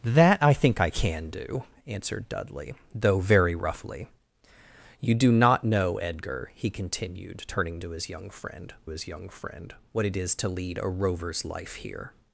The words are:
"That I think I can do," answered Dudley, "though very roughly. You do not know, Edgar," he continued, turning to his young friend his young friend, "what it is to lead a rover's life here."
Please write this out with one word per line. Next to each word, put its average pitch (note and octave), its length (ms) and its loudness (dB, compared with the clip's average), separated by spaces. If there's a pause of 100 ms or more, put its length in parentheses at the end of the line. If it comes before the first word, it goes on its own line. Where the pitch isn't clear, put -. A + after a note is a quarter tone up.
"That D#3+ 380 6
I D3 120 8
think C3 280 4
I E2+ 80 4
can D#2+ 400 -2
do," - 340 -8 (220)
answered - 420 -8
Dudley, - 460 -10 (220)
"though G2+ 240 4
very F#2 360 6
roughly. E2 540 -8 (920)
You A#2 160 2
do B2 160 6
not A#2+ 320 6
know, G2 340 2
Edgar," D#2 580 -8
he - 140 -4
continued, F2+ 760 -8
turning E2+ 340 -4
to F2 100 -10
his E2 180 -8
young F#2+ 220 -12
friend - 420 -14 (160)
his D#2+ 180 -10
young F#2 220 -12
friend, - 440 -14 (180)
"what A2 140 -2
it G2+ 100 -2
is F#2 200 -2
to - 120 -4
lead F2+ 300 -4
a - 100 -4
rover's F2+ 580 -2
life E2 300 -10
here." - 380 -12 (200)